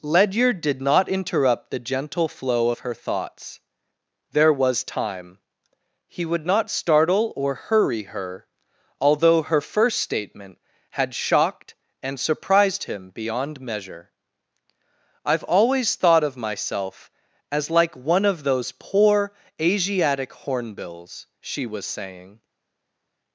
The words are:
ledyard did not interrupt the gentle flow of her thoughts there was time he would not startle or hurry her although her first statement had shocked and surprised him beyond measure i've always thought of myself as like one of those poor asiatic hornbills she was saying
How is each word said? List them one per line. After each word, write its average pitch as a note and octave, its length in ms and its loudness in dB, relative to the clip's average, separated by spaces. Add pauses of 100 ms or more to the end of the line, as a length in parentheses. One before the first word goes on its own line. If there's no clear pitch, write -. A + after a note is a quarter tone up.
ledyard G3 580 2
did C#3+ 200 0
not C#3+ 260 4
interrupt D#3 600 0
the C3 80 -4
gentle C3+ 500 -2
flow A#2+ 440 0
of A#2+ 100 -4
her B2 140 -8
thoughts - 640 -6 (720)
there D3+ 220 4
was C3 320 0
time F#2+ 540 -8 (680)
he - 160 -8
would E3 220 -4
not G#3 260 0
startle F3 640 2
or C#3 300 -4
hurry D3+ 380 2
her F#2 440 -8 (540)
although D3+ 400 4
her D3+ 180 0
first A3 400 0
statement G2+ 580 -8 (340)
had C3 220 -4
shocked - 600 -2 (260)
and C#3 160 -8
surprised F#3+ 680 0
him F#2+ 240 -8
beyond A#2+ 500 -6
measure G2 520 -10 (1120)
i've D#3 180 0
always A#3+ 520 2
thought E3 280 4
of C3+ 140 -4
myself G#2 720 -6 (400)
as D3 180 -2
like E3 240 2
one D#3+ 300 0
of F3+ 200 0
those C3 280 0
poor G#3 600 2 (260)
asiatic E3+ 720 0
hornbills G2 960 -8 (140)
she - 240 -6
was G#2 220 -6
saying F#2+ 540 -12 (960)